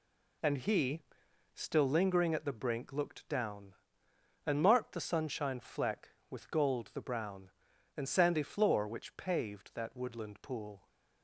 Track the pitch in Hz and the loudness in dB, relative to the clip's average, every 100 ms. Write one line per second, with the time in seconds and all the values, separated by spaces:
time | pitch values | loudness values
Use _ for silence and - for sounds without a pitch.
0 | _ _ _ _ 151 139 151 208 127 156 | _ _ _ _ 0 2 2 2 2 -2
1 | _ - _ _ _ - - 160 139 151 | _ -20 _ _ _ -14 0 2 4 4
2 | 190 175 170 160 147 113 127 117 - 139 | 4 4 2 0 -2 -2 -2 -2 -2 -4
3 | 143 - - 139 110 101 98 - _ _ | -4 -6 -4 -2 -2 -6 -14 -20 _ _
4 | _ _ _ _ - 143 175 240 - 175 | _ _ _ _ -2 2 6 4 2 -8
5 | - 165 160 - 139 127 - - 120 104 | -2 -2 -2 -2 -2 -4 -8 -2 -2 -2
6 | - _ _ 123 - 156 143 127 113 - | -12 _ _ -12 -4 0 2 0 -4 -8
7 | 113 120 107 98 95 _ _ _ _ - | -4 -4 -4 -8 -16 _ _ _ _ -6
8 | 135 - 175 160 143 - 208 117 107 113 | 0 4 4 4 -2 2 4 4 2 -4
9 | - - - 170 110 101 - - 113 123 | -10 -10 -2 -2 -2 -8 -10 -8 -8 -6
10 | 123 117 107 101 - 123 104 101 _ _ | -6 -6 -8 -10 -8 -6 -6 -12 _ _
11 | _ _ | _ _